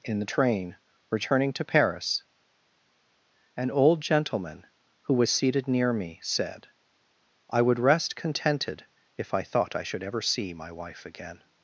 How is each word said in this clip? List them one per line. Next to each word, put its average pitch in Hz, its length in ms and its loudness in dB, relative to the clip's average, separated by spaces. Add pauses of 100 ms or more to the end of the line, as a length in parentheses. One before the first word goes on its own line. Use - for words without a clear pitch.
In 110 140 -2
the 104 80 -2
train 101 520 0 (340)
returning 135 420 2
to 156 120 -4
Paris, 95 580 0 (1300)
an 123 140 -2
old 143 320 6
gentleman 95 640 -2 (360)
who 139 120 0
was 120 160 4
seated 131 380 0
near 123 260 2
me 87 300 -4
said, - 440 -6 (840)
"I 120 100 4
would 120 160 4
rest 139 380 2
contented - 680 -4 (300)
if - 160 -6
I 95 120 0
thought - 320 -2
I 85 80 -4
should 92 180 -8
ever 104 200 -6
see 98 300 -4
my 82 200 -12
wife 85 340 -12
again!" 87 380 -14 (200)